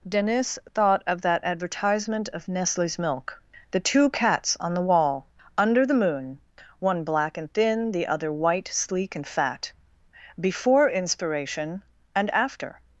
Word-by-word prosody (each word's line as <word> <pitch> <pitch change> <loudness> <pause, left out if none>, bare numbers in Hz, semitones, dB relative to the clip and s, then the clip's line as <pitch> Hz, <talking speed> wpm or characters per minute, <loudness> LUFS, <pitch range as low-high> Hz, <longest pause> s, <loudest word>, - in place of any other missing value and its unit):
Denis 220 +6 0 0.2
thought 200 -2 +4
of 180 0 -1
that 170 -2 +1
advertisement 205 +5 -1
of 160 +1 -11
Nestle's 180 -2 -1
milk 145 -7 -4 0.3
the 185 - -1
two 280 +8 +5
cats 230 -5 +2
on 170 - -3
the 180 - 0
wall, 155 -7 +2 0.3
under 230 +6 +4
the 275 -2 +3
moon, 140 - -2 0.4
one 185 -3 0
black 155 0 -1
and 155 -3 -9
thin, 225 +1 +1
the 175 -4 -2
other 155 0 -2
white, 170 +5 0
sleek, 190 -1 -2
and 145 -3 -8
fat. - - -2 0.7
Before 255 +10 +4
Inspiration 165 -1 -3 0.3
and 200 +1 +1
after. 240 +6 -2
180 Hz, 145 wpm, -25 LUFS, 165-210 Hz, 0.7 s, two